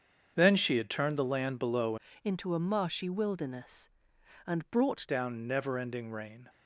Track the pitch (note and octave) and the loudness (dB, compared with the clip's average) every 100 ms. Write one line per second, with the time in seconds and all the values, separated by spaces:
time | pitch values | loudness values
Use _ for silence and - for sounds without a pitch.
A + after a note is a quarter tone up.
0 | _ _ _ - F#3 G3 - B2 A2 - | _ _ _ 6 6 8 4 2 0 -2
1 | D3 D3 B2+ C3+ C3 B2+ B2 A#2+ A2+ A2 | 0 0 0 0 -2 -2 0 2 0 -2
2 | - - G#3 F#3 F#3 E3+ F3 G#3+ F3 - | -8 -8 -4 -4 -2 -2 0 0 -2 -4
3 | F#3 F#3 G#3 F#3 C#3 B2+ - - - _ | -4 -2 -2 -2 -4 -6 -12 -16 -18 _
4 | _ _ - - - E3+ - A#3 C4+ - | _ _ -20 -16 -4 -4 0 2 2 0
5 | - C3 B2 A#2 A#2 C3+ C3+ B2+ B2 B2 | -2 -2 0 -4 -2 -2 0 -2 -2 -6
6 | A2+ A2 G#2+ A2+ B2 _ | -6 -8 -10 -14 -20 _